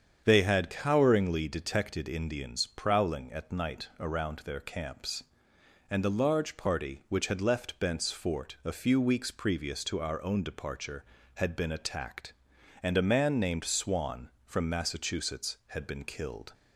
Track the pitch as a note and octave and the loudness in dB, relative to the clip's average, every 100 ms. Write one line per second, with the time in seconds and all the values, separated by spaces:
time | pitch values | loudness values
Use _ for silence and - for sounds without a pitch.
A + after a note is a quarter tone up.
0 | _ _ - G#2+ F#2+ G2 F2 - C#3 D3 | _ _ 6 8 8 2 2 -4 2 6
1 | C3 G#2+ F#2 E2 D#2 E2 - G#2+ - F2+ | 8 8 6 2 0 -4 -2 -2 -2 -6
2 | C#2+ D#2+ D#2+ D2+ C2 A#1+ - - G#2 G#2 | -4 -4 -4 -4 -8 -6 -6 -2 2 4
3 | G2 D2 B1+ C#2 - F2+ E2 B1 - - | 2 -2 -6 -10 -6 -4 -2 -4 -14 -8
4 | E2 D#2+ D#2 D2+ - C#2+ - F#2 D2 B1+ | -4 -2 -2 -6 -8 -8 -6 -6 -6 -8
5 | - - - _ _ _ - _ _ G2 | -10 -10 -12 _ _ _ -20 _ _ 0
6 | G2+ G2+ C#3 D#3 D3+ - G2+ E2 C#2+ C2+ | 0 2 2 2 -2 -2 0 0 -2 -10
7 | _ F#2+ - F#2+ G#2 A#2+ - - F#2 E2 | _ 0 0 0 2 0 -2 -2 -2 0
8 | - - F#2 D2 C2 - E2 - B2 C3 | -4 -4 -4 -4 -6 -8 -8 -2 2 4
9 | B2 B2 - - A2 E2 C#2+ C2+ - F#2 | 4 2 -2 -2 0 0 -2 -6 -4 -2
10 | D#2+ D#2 F2+ G2+ D#2+ - D2 C#2 - C#2+ | -2 -2 0 0 0 -6 -8 -8 -8 -12
11 | - - - - F2+ E2 E2 D#2 - - | -14 -20 -20 -2 -2 0 -2 -2 -4 -6
12 | B1 - - - _ - - - G#2+ F#2 | -8 -10 -16 -20 _ -20 -20 -6 2 4
13 | F#2 B2 D3 C#3 F#2 E2+ - - - F2+ | 4 4 4 2 2 0 -2 -4 0 0
14 | C#2+ B1 B1+ _ _ F#2+ E2 E2 E2+ D#2+ | -2 -6 -14 _ _ -2 0 0 -2 -4
15 | - E2 - C2 - - _ D#2+ C#2 C#2+ | -4 -4 -4 -6 -8 -8 _ -10 -6 -8
16 | - - D2 G#1+ - - _ | -8 -8 -8 -8 -14 -20 _